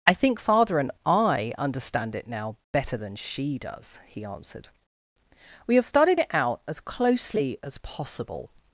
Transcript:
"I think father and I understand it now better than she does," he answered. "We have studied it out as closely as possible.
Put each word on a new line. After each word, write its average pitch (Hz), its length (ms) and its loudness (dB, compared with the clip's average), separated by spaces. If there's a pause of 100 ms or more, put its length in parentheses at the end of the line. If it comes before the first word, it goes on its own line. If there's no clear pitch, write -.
"I 185 80 6
think 262 240 2
father 214 420 2
and 139 120 0 (140)
I 165 520 2
understand 127 580 -4
it - 120 -8
now 110 280 -6 (160)
better 135 260 -2
than 104 200 -8
she 139 420 -4
does," - 480 -6
he 104 160 -12
answered. - 460 -10 (960)
"We 233 80 4
have 247 100 6
studied 320 360 6
it - 100 0
out 123 380 0
as 156 140 -6
closely 240 840 0
as 139 140 -8
possible. - 760 -6 (240)